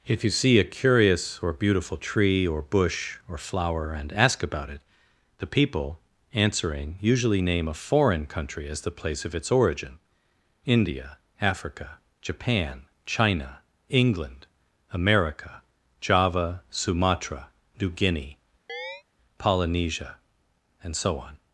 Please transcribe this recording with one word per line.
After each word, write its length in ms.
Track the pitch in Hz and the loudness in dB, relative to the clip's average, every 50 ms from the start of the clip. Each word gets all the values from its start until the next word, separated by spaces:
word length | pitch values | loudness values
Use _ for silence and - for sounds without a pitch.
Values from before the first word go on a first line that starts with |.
| _ | _
If 180 | - 117 101 - | -2 -2 0 2
you 80 | 104 | 0
see 260 | - - - 131 123 | 0 2 4 6 8
a 60 | 104 90 | 6 6
curious 760 | - - - - 131 127 120 107 98 90 82 - - - - - | 4 -2 0 2 4 6 8 8 6 6 4 0 -10 -10 -4 -4
or 100 | 87 80 | -4 -2
beautiful 440 | - 104 101 101 92 82 - - | 0 0 2 2 0 0 -4 -10
tree 500 | 80 - - - 110 101 98 95 95 92 | -8 -8 -4 0 2 4 4 4 2 2
or 160 | 85 78 76 76 | 0 -2 -4 -4
bush 540 | - - 98 92 85 - - - - - - _ - | 0 2 2 2 2 0 -4 -8 -10 -12 -16 _ -12
or 80 | 85 | -12
flower, 540 | - - - - 92 87 87 82 80 78 78 | -12 -10 -6 -4 -2 -2 -2 -2 -2 -4 -4
and 200 | 78 73 69 - - | -6 -8 -8 -6 2
ask 280 | 101 117 131 - - | 2 2 2 2 -2
about 280 | - 73 - 76 73 73 | -6 -6 -6 -8 -8 -8
it, 120 | 71 71 _ _ _ _ _ _ _ _ _ _ _ | -14 -16 _ _ _ _ _ _ _ _ _ _ _
the 80 | _ 95 | _ -12
people, 540 | 78 - 135 143 139 - 80 69 69 82 _ _ _ _ _ _ _ - | -2 2 2 2 2 0 -6 -6 -6 -10 _ _ _ _ _ _ _ 0
answering, 640 | 107 104 104 - - - 85 73 71 73 76 87 92 | 2 2 2 2 0 -4 -4 -4 -4 -6 -8 -10 -2
usually 420 | 101 110 131 127 120 113 104 95 | 0 0 0 2 2 0 2 2
name 260 | 90 90 87 87 82 | 2 2 0 0 -2
a 60 | 80 78 | -2 -6
foreign 520 | - - - 139 147 147 120 92 78 76 | -8 -4 0 2 4 4 4 2 0 -2
country 420 | - - 82 73 71 - 80 73 | -6 -6 -8 -8 -6 -10 -12 -10
as 140 | 73 76 - | -10 -10 -8
the 160 | - - - | -8 -8 -10
place 280 | - - 82 76 - - | -6 -6 -6 -6 -6 -8
of 100 | 82 85 | -6 -8
its 160 | 85 - - | -6 -2 0
origin 480 | 120 131 120 87 71 - - 65 65 - _ _ _ _ _ _ _ _ _ _ _ _ _ | 2 4 4 2 0 -4 -10 -14 -16 -20 _ _ _ _ _ _ _ _ _ _ _ _ _
India, 520 | 139 120 117 104 82 69 65 65 67 - _ _ _ _ _ | 2 2 2 2 0 -4 -8 -12 -14 -20 _ _ _ _ _
Africa, 580 | 104 98 95 - - 82 - - 73 71 - _ _ _ _ _ | 0 0 0 -2 -8 -12 -12 -12 -14 -16 -16 _ _ _ _ _
Japan, 640 | - - 85 - - 127 120 101 82 67 62 65 71 _ _ _ _ | -8 -8 -8 -4 -2 0 0 0 0 -2 -6 -12 -16 _ _ _ _
China, 520 | - - - 113 104 95 80 69 69 - - _ _ _ _ _ _ | -8 0 2 2 2 2 0 -2 -8 -14 -20 _ _ _ _ _ _
England, 580 | 143 127 123 127 104 87 73 67 65 - - _ _ _ _ _ _ _ _ _ | 2 4 4 4 2 0 -4 -8 -12 -18 -20 _ _ _ _ _ _ _ _ _
America, 680 | - 90 87 101 107 104 85 78 73 - - - - - _ _ _ _ _ _ _ _ | -4 0 2 4 4 4 2 0 -4 -10 -16 -18 -18 -20 _ _ _ _ _ _ _ _
Java, 640 | - - 101 92 92 92 85 90 85 85 87 92 _ _ | 0 4 4 4 4 4 2 0 -2 -2 -4 -8 _ _
Sumatra, 800 | - - - 104 90 85 92 92 90 - - - 73 67 - - _ _ _ _ _ - | -10 -6 -4 -2 0 2 4 2 2 0 -2 -10 -10 -12 -14 -20 _ _ _ _ _ -6
New 100 | 101 92 | -6 -6
Guinea, 480 | 85 - 101 95 87 76 69 71 71 _ _ _ _ _ _ - - - 508 523 277 571 _ _ _ _ _ _ _ _ | -2 0 0 0 2 0 -6 -10 -16 _ _ _ _ _ _ -12 -12 -10 -10 -12 -14 -14 _ _ _ _ _ _ _ _
Polynesia, 800 | - 107 95 92 87 82 82 87 85 80 78 - - - - _ _ _ _ _ _ _ _ _ _ _ _ _ - | 0 0 2 2 0 0 0 -2 -2 -4 -6 -8 -10 -14 -16 _ _ _ _ _ _ _ _ _ _ _ _ _ -12
and 100 | 87 80 | -10 -8
so 240 | - - 98 82 67 | -2 -2 -2 -2 -2
on. 220 | - - 76 - _ _ | -8 -14 -18 -20 _ _